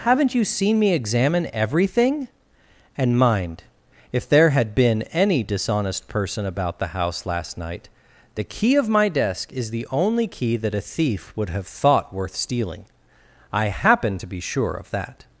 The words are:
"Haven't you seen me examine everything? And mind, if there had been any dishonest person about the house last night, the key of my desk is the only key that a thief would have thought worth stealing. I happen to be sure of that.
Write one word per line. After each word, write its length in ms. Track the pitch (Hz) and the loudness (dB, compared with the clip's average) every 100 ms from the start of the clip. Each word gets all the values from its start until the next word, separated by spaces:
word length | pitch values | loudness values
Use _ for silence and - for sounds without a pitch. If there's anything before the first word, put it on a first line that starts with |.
"Haven't 300 | 233 262 277 | 4 4 4
you 100 | 240 | 2
seen 360 | 214 - 196 220 | 0 0 2 4
me 140 | 208 | 4
examine 540 | 165 107 117 135 175 170 | 2 0 2 2 2 -2
everything? 720 | 110 110 151 190 - 247 294 262 _ _ _ _ _ _ - | -2 0 2 2 2 2 0 -8 _ _ _ _ _ _ -2
And 200 | 127 120 | 2 4
mind, 460 | 123 104 87 82 - _ _ _ _ | 4 2 -2 -10 -18 _ _ _ _
if 160 | 127 - | -6 4
there 220 | 147 160 | 6 6
had 240 | 139 110 | 4 0
been 280 | 107 120 110 - | 2 2 2 -2
any 300 | 165 208 156 | 0 2 2
dishonest 680 | 107 101 - 104 98 92 - | 0 -4 0 0 -2 -6 -4
person 360 | 110 95 - | -4 -2 -4
about 340 | 98 90 90 - | -4 -2 -4 -4
the 100 | 87 | -6
house 380 | 92 87 87 92 | -2 -2 -2 -4
last 300 | 87 85 - | -4 -6 -10
night, 320 | 82 87 - _ _ _ _ | -8 -8 -12 _ _ _ _
the 100 | - | -8
key 300 | 104 - 226 | -8 -2 2
of 140 | 285 220 | 2 2
my 200 | 214 208 | 2 2
desk 420 | 147 107 92 - | 2 0 -2 -8
is 180 | 131 110 | -8 -4
the 160 | 113 - | -6 -4
only 360 | 135 196 233 226 | -2 0 0 -4
key 300 | - 120 117 | -2 -2 0
that 180 | 107 | 0
a 60 | 101 | -2
thief 520 | - - 156 98 - | -6 -2 0 -2 -6
would 140 | - 101 | -6 -4
have 180 | 98 92 | -4 -8
thought 460 | - 143 127 - | 0 2 2 0
worth 220 | 95 92 - | -6 -6 -6
stealing. 480 | - 123 98 90 95 _ _ _ _ _ _ | -4 -4 -4 -6 -16 _ _ _ _ _ _
I 140 | 101 107 | -2 -2
happen 520 | - 190 240 113 95 | 0 2 2 0 -4
to 100 | 90 | -8
be 140 | 92 | -10
sure 320 | - 139 101 | -6 -2 -2
of 180 | 85 - | -4 -6
that. 360 | 101 92 131 - _ | -6 -6 -14 -20 _